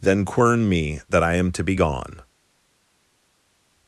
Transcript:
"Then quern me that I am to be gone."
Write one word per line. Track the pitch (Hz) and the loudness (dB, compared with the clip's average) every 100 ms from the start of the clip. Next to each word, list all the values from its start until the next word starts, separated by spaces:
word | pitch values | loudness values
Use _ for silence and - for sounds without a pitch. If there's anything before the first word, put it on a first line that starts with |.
"Then | 98 98 | 2 0
quern | 92 - 120 117 107 | 0 2 2 2 2
me | 87 76 73 - | 0 -2 -8 -2
that | 90 | 0
I | 85 | 2
am | 87 92 | 0 -2
to | 87 | -2
be | 95 | -4
gone." | 95 82 65 - - - _ _ _ _ _ _ _ _ _ _ _ _ _ _ _ | 0 0 -2 -10 -18 -20 _ _ _ _ _ _ _ _ _ _ _ _ _ _ _